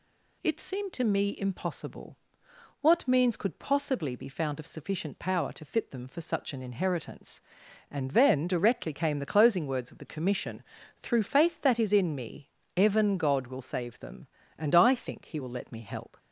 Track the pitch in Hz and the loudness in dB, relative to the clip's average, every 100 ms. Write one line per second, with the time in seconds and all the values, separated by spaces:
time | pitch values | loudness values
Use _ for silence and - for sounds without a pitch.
0 | _ _ _ _ 330 - - 403 403 - | _ _ _ _ -4 -4 -6 -4 -4 -2
1 | 233 196 202 - 196 185 170 - 139 - | 0 2 0 -2 -4 -2 -6 -6 -10 -10
2 | - - _ _ _ - - _ 302 339 | -14 -16 _ _ _ -20 -20 _ 2 2
3 | - 254 247 - 185 - - 277 - 180 | 4 4 4 2 -4 -4 0 0 0 -2
4 | 143 123 139 - 156 143 - 160 - 196 | -2 -4 -8 -4 -2 -2 -6 -8 -4 -4
5 | 147 - - 185 135 - 156 226 - 127 | -4 -4 -2 0 -2 -6 -4 -4 -4 -10
6 | 127 - - 156 - 131 127 120 185 175 | -8 -8 -4 -4 -4 -8 -8 -2 0 0
7 | - - - - _ - - - _ 139 | -4 -12 -14 -18 _ -20 -20 -20 _ -4
8 | 131 170 277 147 170 175 196 247 170 139 | 2 4 6 4 2 2 2 2 -6 -2
9 | 160 147 139 202 233 190 143 131 120 - | 0 0 2 4 4 4 -2 -4 -4 -12
10 | - - 175 202 127 107 _ - - _ | -10 -2 0 0 -4 -8 _ -20 -20 _
11 | - 233 202 285 339 - 277 233 208 202 | 0 0 2 2 2 2 0 2 2 2
12 | 180 143 117 135 - _ _ - 208 208 | 2 -2 -6 -12 -16 _ _ 2 2 4
13 | 208 190 151 139 127 127 - 135 120 - | 2 2 2 2 -2 -10 -4 -4 -4 -10
14 | 117 123 135 _ _ _ 151 170 220 262 | -12 -12 -16 _ _ _ 4 6 6 4
15 | - - - 151 127 120 - 113 110 120 | -4 -12 -8 -8 -6 -8 -8 -12 -8 -8
16 | - _ _ | -8 _ _